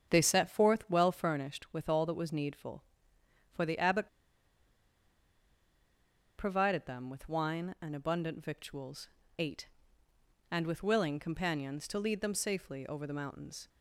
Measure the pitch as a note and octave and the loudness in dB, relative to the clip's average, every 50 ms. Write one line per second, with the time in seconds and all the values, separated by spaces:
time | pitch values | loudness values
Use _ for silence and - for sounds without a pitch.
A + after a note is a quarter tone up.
0 | _ _ - E3 D3+ - - F#3 F3 - - - G#3 G#3+ A3 A3 - - F3 E3+ | _ _ 6 6 6 8 6 4 4 4 4 6 6 6 6 4 0 2 4 6
1 | F3 F#3 F3 - - E3+ D#3 C#3+ C3+ C#3+ - - - - - D#3+ - - D#3+ D#3 | 6 6 4 2 0 0 0 0 -4 -6 -10 -12 -14 -8 -8 -6 0 2 2 2
2 | D#3+ E3 E3 - E3+ D#3 D#3+ D3+ C#3+ C#3+ C#3 - - A#2+ - - _ _ _ _ | 2 0 0 -2 -4 -2 -2 -2 -2 -2 -4 -6 -10 -10 -10 -10 _ _ _ _
3 | _ _ _ _ _ _ _ _ _ _ _ - E3+ D#3 E3 E3 E3+ F3+ F#3+ G#3+ | _ _ _ _ _ _ _ _ _ _ _ -2 -2 0 0 2 4 4 4 2
4 | G3+ - _ _ _ _ _ _ _ _ _ _ _ _ _ _ _ _ _ _ | -2 -4 _ _ _ _ _ _ _ _ _ _ _ _ _ _ _ _ _ _
5 | _ _ _ _ _ _ _ _ _ _ _ _ _ _ _ _ _ _ _ _ | _ _ _ _ _ _ _ _ _ _ _ _ _ _ _ _ _ _ _ _
6 | _ _ _ _ _ _ _ - - G3+ F#3 F#3+ F#3+ G3+ F#3+ D#3 - - B2+ B2 | _ _ _ _ _ _ _ -4 -4 0 2 2 2 2 2 0 -2 -6 -10 -8
7 | B2+ B2+ C3+ C3+ - - D#3 D#3+ D#3 D#3 D#3+ E3 E3+ F#3 - _ - D#3 D3 C#3+ | -8 -8 -8 -10 -8 -4 -2 0 0 0 -2 -2 -4 -6 -8 _ -8 -8 -6 -4
8 | C#3+ D#3+ E3+ F3 E3 D#3+ D#3 - D3+ D#3+ D3 - - - - C#3+ C3+ C3 C#3 - | 0 0 0 0 0 -4 -6 -6 -8 -8 -8 -8 -10 -12 -10 -10 -10 -10 -12 -14
9 | - - _ _ _ _ _ - E3+ D3 E2+ - - - _ _ _ _ _ _ | -16 -16 _ _ _ _ _ -4 -4 -4 -4 -8 -14 -16 _ _ _ _ _ _
10 | _ _ _ _ _ _ _ _ _ _ E3+ E3+ E3 E3 E3 - - G3+ A3 A3 | _ _ _ _ _ _ _ _ _ _ -4 -2 -2 -2 -4 -2 2 2 4 4
11 | F#3 D3+ C#3+ C#3+ - E3+ D#3+ D#3+ F#3 F3 D#3+ D3 C#3 C3+ C#3 D3+ - - - G#3 | 4 2 -2 -4 -4 -6 -4 -2 0 0 0 -2 -4 -4 -6 -8 -8 -4 -4 -2
12 | G#3 A3 G#3+ G3 G#3+ G#3 G3+ - - G#3+ G3 F3+ - - C#3 C3+ C3 - D3+ C#3+ | 0 0 0 0 -2 -2 -2 -2 0 0 -2 -2 -4 -8 -10 -8 -6 -6 -6 -6
13 | D3 C#3+ C#3+ C#3+ C#3+ C#3 - - D3 C#3+ C3 - - _ _ _ | -4 -4 -4 -4 -4 -6 -8 -10 -12 -12 -12 -14 -14 _ _ _